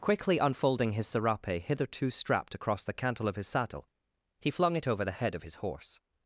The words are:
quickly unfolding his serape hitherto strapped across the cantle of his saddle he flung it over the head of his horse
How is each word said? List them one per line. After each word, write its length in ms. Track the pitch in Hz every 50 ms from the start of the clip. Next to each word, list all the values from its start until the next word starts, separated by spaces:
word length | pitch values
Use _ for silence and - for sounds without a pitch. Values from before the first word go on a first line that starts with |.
quickly 380 | - - 208 - - 202 180 143
unfolding 520 | 135 143 127 - - 135 131 120 123 110 104
his 140 | 113 110
serape 380 | - - 117 107 113 110 101 -
hitherto 640 | 104 90 85 85 - 147 139 143 - - - 139 131
strapped 440 | - - - - 131 95 - - -
across 300 | - - 117 104 95 -
the 100 | - 101
cantle 340 | - - 127 117 - 113
of 80 | 104 95
his 120 | 104 98
saddle 420 | - - 135 120 - - 71 - _ _ _ _ _ _ _ _ _ _ _
he 100 | - 151
flung 280 | - - 180 170 170
it 100 | 160 -
over 180 | 131 110 95 101
the 60 | 95
head 240 | 90 - 123 107 87
of 80 | 82
his 140 | - 82 -
horse 420 | - - 95 69 65 - - - - _ _ _ _ _